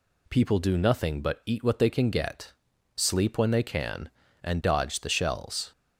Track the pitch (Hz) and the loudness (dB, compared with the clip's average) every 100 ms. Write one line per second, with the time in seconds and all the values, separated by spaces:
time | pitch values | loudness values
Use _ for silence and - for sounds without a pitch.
0 | _ _ _ 127 113 98 95 90 90 123 | _ _ _ 0 2 2 2 2 2 2
1 | 82 73 73 - - 117 120 - 113 - | -2 -2 -4 -4 -6 -2 -2 2 2 4
2 | 123 87 73 - - _ _ _ _ - | 0 0 -4 -8 -18 _ _ _ _ -4
3 | - 92 107 - 110 113 117 - 60 50 | 0 2 2 2 2 2 0 -4 -4 -8
4 | - _ _ _ 85 87 85 76 69 - | -12 _ _ _ -4 0 2 2 0 -4
5 | - - 82 58 - - - _ _ | -4 0 0 -2 -8 -10 -10 _ _